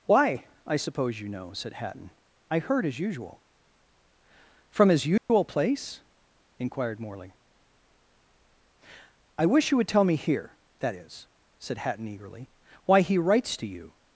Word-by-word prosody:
"Why, -, -, +4 dB, 0.2 s
I 150 Hz, -, 0 dB
suppose 125 Hz, -5 st, -3 dB
you 105 Hz, -1 st, -9 dB
know," 95 Hz, -3 st, -11 dB
said -, -, -7 dB
Hatton, -, -, -10 dB, 0.4 s
"I 160 Hz, -, +1 dB
heard 260 Hz, +10 st, 0 dB
as 135 Hz, -, -5 dB
usual." 190 Hz, +7 st, -7 dB, 1.2 s
"From 210 Hz, -2 st, +6 dB
his 155 Hz, -6 st, +4 dB
usual 205 Hz, +3 st, +3 dB
place?" 275 Hz, +3 st, -2 dB, 0.6 s
inquired 125 Hz, -3 st, -5 dB
Morley. 100 Hz, -4 st, -12 dB, 2.0 s
"I 160 Hz, -, +3 dB
wish 300 Hz, -, +5 dB
you 280 Hz, -, +4 dB
would 230 Hz, -, +2 dB
tell 205 Hz, -1 st, +5 dB
me 175 Hz, -4 st, +3 dB
here 145 Hz, -, -3 dB, 0.2 s
that -, -, -3 dB
is," -, -, -17 dB, 0.3 s
said -, -, -7 dB
Hatton, 110 Hz, +2 st, -5 dB
eagerly. 105 Hz, +4 st, -14 dB, 0.4 s
"Why, 195 Hz, +1 st, +8 dB
he 190 Hz, 0 st, +2 dB
writes 205 Hz, +8 st, +3 dB
to 115 Hz, -, -7 dB
you?" 90 Hz, -4 st, -14 dB
155 Hz, 145 wpm, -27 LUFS, -, 2.0 s, Why